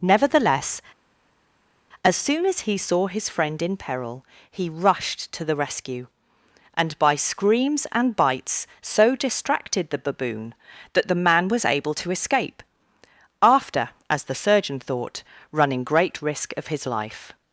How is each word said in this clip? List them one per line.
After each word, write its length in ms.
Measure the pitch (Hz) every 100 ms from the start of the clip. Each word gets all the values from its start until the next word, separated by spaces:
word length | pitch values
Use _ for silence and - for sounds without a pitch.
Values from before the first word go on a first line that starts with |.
Nevertheless, 800 | 180 208 277 311 202 135 - - - _ _ _ _ _ _ _ _ _ _ -
as 140 | 185 -
soon 280 | - 311
as 160 | 370 359
he 160 | - 202
saw 300 | - 175 190
his 220 | 196 -
friend 340 | - 151 151
in 140 | 170 190
peril, 480 | - 127 120 127 _ - _
he 180 | - 175
rushed 600 | 160 190 175 - - -
to 120 | -
the 100 | 156
rescue, 540 | 147 143 - - 123 123 _ _ _ _ _ _
and 240 | - 165 147
by 160 | 151
screams 720 | 147 - - 202 233 269 294 -
and 240 | 233 247 208
bites 500 | 143 131 - - - -
so 340 | - - 220
distracted 760 | 262 262 - - 285 - - 170
the 80 | 139
baboon 560 | 143 131 127 110 113 - - - -
that 120 | - -
the 80 |
man 320 | 175 180 170 185
was 180 | 233
able 300 | 160 143 147
to 160 | 151 170
escape, 520 | 185 - 262 170 - - _ _ _ _ _ _ _
after, 500 | 220 269 - 139 117 _ _
as 140 | 151
the 100 | -
surgeon 460 | 135 208 208 190 139
thought, 420 | - 127 117 - - - -
running 320 | 156 143 127
great 360 | 123 151 180 -
risk 320 | 147 143 - -
of 100 | -
his 180 | 151
life. 480 | 131 113 110 - - - _